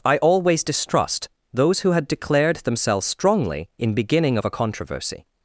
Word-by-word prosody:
I -, -, +4 dB
always 175 Hz, 0 st, +3 dB
distrust 150 Hz, -5 st, -1 dB, 0.2 s
those 150 Hz, +10 st, +2 dB
who 185 Hz, -2 st, +2 dB
had 170 Hz, -5 st, 0 dB
declared 150 Hz, +1 st, +1 dB
themselves 115 Hz, -6 st, -1 dB
strongly 185 Hz, -, 0 dB
in 115 Hz, -2 st, -1 dB
beginning 125 Hz, +3 st, +1 dB
of 105 Hz, -, -2 dB
a -, -, -1 dB
controversy. 115 Hz, -3 st, -6 dB
150 Hz, 155 wpm, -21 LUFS, 115-170 Hz, 0.2 s, I